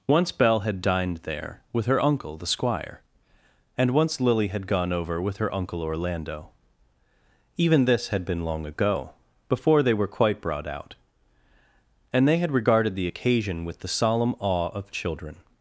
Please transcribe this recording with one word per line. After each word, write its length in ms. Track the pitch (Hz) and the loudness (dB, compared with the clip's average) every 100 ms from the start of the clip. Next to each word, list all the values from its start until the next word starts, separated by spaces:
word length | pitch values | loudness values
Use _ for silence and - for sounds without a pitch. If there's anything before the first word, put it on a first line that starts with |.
| - | 4
Once 240 | 156 180 | 2 2
Bell 300 | - 120 113 | 2 4 4
had 200 | 107 95 | 0 0
dined 360 | 95 92 92 85 | 0 2 0 -4
there 440 | - 76 80 80 _ | -6 -6 -8 -12 _
with 120 | 117 107 | -4 0
her 140 | 131 | 2
uncle, 360 | 147 143 80 80 | 2 0 -4 -10
the 100 | 85 | -6
squire, 540 | - 123 98 - - _ _ _ _ _ _ _ - | -2 -2 -2 -6 -14 _ _ _ _ _ _ _ -2
and 140 | 127 | 2
once 300 | 135 160 - | 2 0 2
Lily 260 | 123 113 101 | 2 2 0
had 200 | 101 92 | -2 -2
gone 260 | 95 90 | 0 0
over 280 | 87 82 85 | -2 -2 -2
with 160 | 98 95 | -4 -2
her 160 | 107 | -4
uncle 300 | 95 90 87 | -2 -4 -4
Orlando. 680 | 80 80 87 85 78 76 71 _ _ _ _ _ _ _ _ _ _ - | -4 -2 -2 -4 -6 -10 -12 _ _ _ _ _ _ _ _ _ _ -2
Even 280 | 170 156 | 4 4
this 240 | 127 117 - | 4 2 0
had 160 | 101 | -4
been 200 | 87 85 | -2 -4
long 200 | 82 80 | -2 -4
ago, 460 | 76 - 104 87 65 - _ _ _ | -6 -2 0 0 -6 -18 _ _ _
before 340 | 123 160 151 | -2 4 4
they 100 | 127 | 4
were 140 | 107 98 | 2 0
quite 340 | - 113 101 | 2 0 2
brought 260 | 85 76 76 | -4 -4 -6
out, 280 | 73 - - _ _ _ _ _ _ _ _ _ _ _ | -10 -12 -20 _ _ _ _ _ _ _ _ _ _ _
and 140 | 127 135 | 2 4
they 100 | 165 | 4
had 140 | 175 | 2
regarded 440 | 131 113 113 110 | 2 4 4 2
the 120 | 95 | -2
occasion 600 | 87 - 123 123 98 85 | -4 -2 0 2 0 -4
with 160 | 85 - | -6 -8
the 80 | - | -8
solemn 460 | - 113 117 117 | -2 0 2 0
awe 340 | - 101 90 85 | -2 -2 0 -2
of 200 | 101 98 | -4 -8
children. 480 | - 90 78 78 78 _ _ | -6 -6 -6 -10 -14 _ _